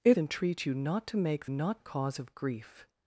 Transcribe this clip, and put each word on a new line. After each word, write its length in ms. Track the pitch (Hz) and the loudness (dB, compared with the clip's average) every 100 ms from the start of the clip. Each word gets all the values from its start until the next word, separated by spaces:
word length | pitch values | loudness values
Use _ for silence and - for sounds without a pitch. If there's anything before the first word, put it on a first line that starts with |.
If 160 | 240 240 | 8 6
entreat 480 | 151 - 180 175 | 4 -2 -2 -2
you 100 | 143 | -2
not 320 | 131 143 202 - | -2 -2 -2 -2
to 100 | 214 | -2
make 320 | 165 147 - | 0 -2 -4
not 320 | 139 165 220 | -2 -2 -4
a 40 | |
cause 380 | - 143 135 135 | -6 -4 -2 -4
of 160 | 123 | -10
grief. 520 | - 139 113 - - - _ | -6 -4 -4 -10 -20 -20 _